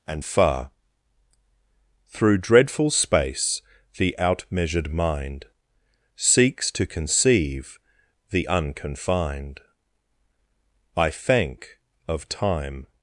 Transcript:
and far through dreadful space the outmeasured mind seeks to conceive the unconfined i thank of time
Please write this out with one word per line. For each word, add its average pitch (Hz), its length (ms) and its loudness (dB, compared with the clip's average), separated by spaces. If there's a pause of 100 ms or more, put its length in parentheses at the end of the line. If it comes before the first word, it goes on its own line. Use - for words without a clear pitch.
and 76 180 -6
far 67 480 2 (1400)
through 107 300 2
dreadful 135 520 4
space - 680 0 (360)
the 92 220 0
outmeasured 85 760 -2
mind 71 520 -4 (720)
seeks - 580 2
to 98 120 -2
conceive 76 920 0 (520)
the 90 160 0
unconfined 73 1120 -4 (1300)
i 82 140 2
thank - 680 -2 (280)
of 80 220 -6
time 69 600 -4 (140)